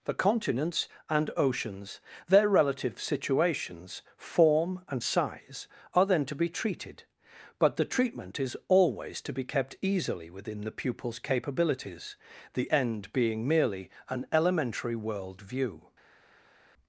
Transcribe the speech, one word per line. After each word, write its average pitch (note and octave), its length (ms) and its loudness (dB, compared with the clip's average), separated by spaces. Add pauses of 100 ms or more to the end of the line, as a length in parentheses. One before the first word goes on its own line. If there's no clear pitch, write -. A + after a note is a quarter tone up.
The C#3+ 100 -2
continents E3+ 720 0 (220)
and D3+ 280 2
oceans, A2 600 -2 (260)
their G#3 220 6
relative C#3 540 2
situations, C#3 1000 -2 (140)
form, E3+ 720 2
and B2+ 160 -2
size, - 680 -4 (240)
are F#3 140 6
then E3+ 200 4
to C#3+ 100 -6
be E3 140 0
treated, - 540 -6 (540)
but C#3+ 200 4
the D3+ 80 2
treatment B2+ 520 -2
is C3+ 180 -4 (120)
always B2+ 540 4
to C3+ 120 -8
be C3 100 -4
kept C3+ 380 -2
easily B2+ 480 -2
within G#2 320 -8
the A2 160 -6
pupil's A#2+ 400 -4
capabilities C3+ 1000 -2 (380)
the B2 160 0
end A#2 420 0
being A2+ 360 0
merely B2 420 0 (180)
an B2+ 240 -6
elementary D#3 640 0
world G2+ 460 -6
view. G#2 480 -4 (1000)